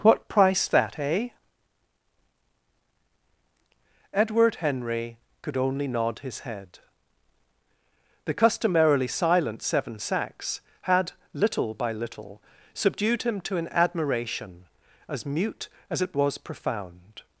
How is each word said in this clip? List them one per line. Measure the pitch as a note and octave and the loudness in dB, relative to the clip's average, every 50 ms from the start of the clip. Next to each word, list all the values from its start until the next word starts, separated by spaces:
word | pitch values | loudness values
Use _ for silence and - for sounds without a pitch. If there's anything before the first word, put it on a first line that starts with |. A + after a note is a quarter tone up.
What | - G#3 - - _ | 8 8 6 6 _
price | _ - G#3+ G3 F#3+ F#3+ - - | _ 4 6 6 6 6 0 -2
that, | - - C#3+ A2+ G2+ - | 4 4 2 2 2 -4
eh?" | - C#3+ C#3+ D#3+ G3 A#3+ A#3+ _ _ _ _ _ _ _ _ _ _ _ _ _ _ _ _ _ _ _ _ _ _ _ _ _ _ _ _ _ _ _ _ _ _ _ _ _ _ _ _ _ _ _ _ _ _ _ _ _ _ _ _ _ _ _ _ | -4 -2 0 0 0 -2 -4 _ _ _ _ _ _ _ _ _ _ _ _ _ _ _ _ _ _ _ _ _ _ _ _ _ _ _ _ _ _ _ _ _ _ _ _ _ _ _ _ _ _ _ _ _ _ _ _ _ _ _ _ _ _ _ _
Edward | - F#3+ A3 G#3+ G#3+ A3+ A3+ A3+ - | 2 2 2 2 4 4 4 4 4
Henry | - F3 D3+ C3+ B2+ A#2+ A#2 A#2 A#2 A#2 A#2 A#2 _ _ _ _ _ - | 0 -2 0 0 0 -2 -2 -2 -2 -2 -6 -10 _ _ _ _ _ -8
could | - A2+ | -2 0
only | B2+ C3 C3+ C3+ C#3 C#3+ | 0 0 2 0 0 -2
nod | C3+ A#2+ A#2 A2+ A2+ A2+ - | 0 0 0 0 0 -2 -4
his | - C3 - - | -10 -10 -10 -8
head. | - C3 A2+ G2 G2 F2+ - - _ _ _ _ _ _ _ _ _ _ _ _ _ _ _ _ _ _ _ _ _ _ _ _ _ _ _ _ _ | -10 -10 -10 -10 -12 -16 -20 -20 _ _ _ _ _ _ _ _ _ _ _ _ _ _ _ _ _ _ _ _ _ _ _ _ _ _ _ _ _
The | - D3+ | -6 0
customarily | - A3 A3+ - - - G#3 F3 E3 D#3+ D#3 D3 C3+ C3 | 2 2 2 2 2 0 2 4 4 6 6 4 4 0
silent | B2 - - F3 E3 F3 F#3 D3+ A#2 G#2+ - | -4 -4 -2 0 2 2 2 2 -2 -6 -6
Seven | - - - D3 - B2 A2+ G#2+ | -6 -2 -2 -2 -2 -2 -10 -10
Sachs | - - G3 E3+ A#2 - - - - - - - _ _ _ _ | -6 -4 -4 -4 -4 -6 -8 -12 -10 -10 -10 -10 _ _ _ _
had | - - F#3 F#3 F#3 F3 - _ _ _ - | 0 2 2 2 2 -2 -10 _ _ _ -2
little | C#3+ F#3 - - - B2+ G#2+ A2 | -2 -2 0 0 -2 -4 -4 -4
by | G#2+ B2+ A#2 A2 | -4 -4 -4 -2
little | G#2+ A#2 A2+ - - G#2+ G2 G2+ - _ _ _ _ - _ _ | -4 -6 -8 -8 -12 -14 -14 -16 -18 _ _ _ _ -20 _ _
subdued | - - F#3+ C#3 - G3+ A3 A#3+ A3+ - | 0 0 0 0 0 -2 -2 -2 -2 -2
him | A#3+ G#3+ G3 | -4 -4 -4
to | - - G3+ | -6 -4 -4
an | F3 E3 C#3+ | -4 -4 -2
admiration | - E3+ E3+ F3 - E3+ D#3 C#3+ B2+ A#2 A#2+ A2+ - - A2 F#2+ F2 F2 F#2 _ _ _ _ _ _ _ _ | 2 2 2 2 2 -2 -2 0 0 -2 -2 -4 -8 -8 -8 -10 -14 -18 -20 _ _ _ _ _ _ _ _
as | - D3+ B2 - | -8 -8 -6 -4
mute | C#3+ C#3+ D#3 G3 A3+ - _ - - _ - _ _ | -4 -2 -2 -2 -2 -4 _ -16 -18 _ -20 _ _
as | - D3+ | -4 -4
it | F#3 - - | -4 -2 0
was | C#3+ C#3+ C#3+ - - | 0 0 0 -2 -6
profound. | _ - D3+ - - C#3+ A#2 G#2+ F#2+ F2+ F2 F2+ F2+ G2+ G#2+ - - _ _ _ | _ -14 -14 -6 -4 -4 -4 -4 -6 -10 -14 -20 -20 -20 -20 -20 -20 _ _ _